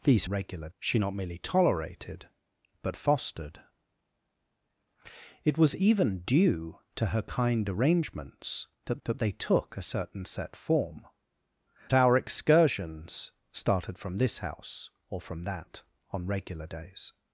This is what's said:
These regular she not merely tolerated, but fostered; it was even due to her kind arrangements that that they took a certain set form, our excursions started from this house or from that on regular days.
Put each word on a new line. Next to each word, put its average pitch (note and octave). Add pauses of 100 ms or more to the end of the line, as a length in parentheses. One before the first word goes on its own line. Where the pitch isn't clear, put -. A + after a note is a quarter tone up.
These B2
regular F2
she -
not G2
merely F#2
tolerated, F2 (500)
but F#2+
fostered; - (1800)
it D3+
was D#3
even F#3
due F#2+ (160)
to A#2
her G2
kind A#2
arrangements A#2 (200)
that -
that -
they A2
took -
a G2
certain F#2+
set -
form, A2+ (840)
our B2+
excursions F#2+ (200)
started -
from F#2
this A#2+
house - (220)
or F#2+
from E2+
that F2 (280)
on F2+
regular F#2
days. E2 (180)